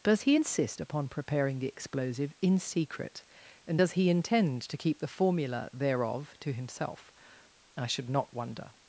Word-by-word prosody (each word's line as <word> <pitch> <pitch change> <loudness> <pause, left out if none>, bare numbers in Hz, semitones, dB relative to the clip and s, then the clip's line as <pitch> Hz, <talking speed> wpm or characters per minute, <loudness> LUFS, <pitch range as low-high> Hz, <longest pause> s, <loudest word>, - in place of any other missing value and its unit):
Does 210 0 +5
he 280 +2 +7
insist 310 +1 +2
upon 150 -5 -3
preparing 140 -1 -1
the 130 - -2
explosive 135 +2 -4
in 190 0 +5
secret 170 -4 -4 0.4
and 170 0 0
does 185 -1 +5
he 185 0 +4
intend 175 - +3
to 150 - -6
keep 155 0 0
the 155 - -4
formula 150 -10 0
thereof 125 0 -1
to 145 - -3
himself? 125 -1 -7 0.6
I 125 - -3
should 125 +1 -2
not 135 0 0
wonder. 120 -1 -8
145 Hz, 160 wpm, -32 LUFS, 130-175 Hz, 0.6 s, he